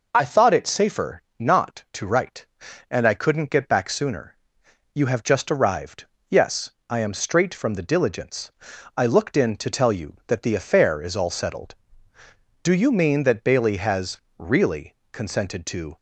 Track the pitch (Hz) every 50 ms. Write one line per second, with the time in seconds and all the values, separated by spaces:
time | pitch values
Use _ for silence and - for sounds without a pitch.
0 | _ _ - - 139 - - 214 226 247 185 151 - - - - 202 208 - -
1 | 85 69 - - _ _ _ _ 113 139 180 170 - - _ - _ _ - -
2 | 110 92 110 127 - - _ - - _ _ _ - - - - _ _ 127 123
3 | 117 113 104 - - 156 147 156 156 135 - 143 127 _ 123 98 92 - - -
4 | 143 143 107 71 55 - _ _ _ _ _ _ _ _ _ _ _ _ _ 147
5 | 143 123 131 117 _ - 139 127 - - 160 135 120 101 92 78 71 - - -
6 | - _ _ _ _ _ 190 180 - - - - - - _ _ _ _ 120 117
7 | 110 104 101 - - - - 170 190 185 - - - 113 104 95 87 - 151 180
8 | 156 107 - - - - - - - - _ _ - - - - - - _ -
9 | 123 117 131 208 214 - - 151 127 113 104 - - 123 - - 131 120 107 90
10 | 78 - - _ _ - 120 110 - 120 104 92 - - - 196 147 92 78 76
11 | 76 87 87 104 90 87 - - - 87 78 - - - - _ _ _ - -
12 | _ _ _ _ - - _ _ _ _ _ _ _ 170 185 175 214 294 254 185
13 | 165 151 143 143 143 131 117 107 _ 127 131 131 117 110 101 95 98 110 98 95
14 | 92 87 - _ _ _ _ _ 85 87 117 185 202 107 82 76 76 - _ _
15 | _ _ - - 110 92 - 117 101 87 - 92 82 - - 90 80 76 73 _